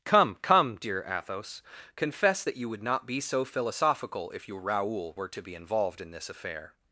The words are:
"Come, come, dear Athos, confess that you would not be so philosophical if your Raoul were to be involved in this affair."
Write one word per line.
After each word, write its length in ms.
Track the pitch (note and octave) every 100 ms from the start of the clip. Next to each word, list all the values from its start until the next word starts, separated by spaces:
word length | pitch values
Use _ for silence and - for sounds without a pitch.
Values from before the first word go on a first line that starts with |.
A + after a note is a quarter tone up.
"Come, 340 | - G#3 C#3+ F#2
come, 340 | - F#3 C#3
dear 280 | G2+ A2+ F#2+
Athos, 580 | - F#2 - G2 - - - - -
confess 480 | - D3+ - G3 -
that 140 | - B2+
you 120 | A#2+
would 140 | G#2+
not 240 | A2+ C3 A#2+
be 140 | C3
so 240 | - C3
philosophical 840 | C3 C3+ A#2 - D#3 C#3+ A2 G2+ E2
if 180 | F#2+ -
your 120 | G2
Raoul 520 | F#2 G#2 G2+ A2 E2 F2+
were 120 | F#2+
to 140 | -
be 120 | F2+
involved 460 | F2 E2+ A2 G2 -
in 100 | E2+
this 200 | E2 -
affair." 440 | - F#2 D#2 D#2+ _ _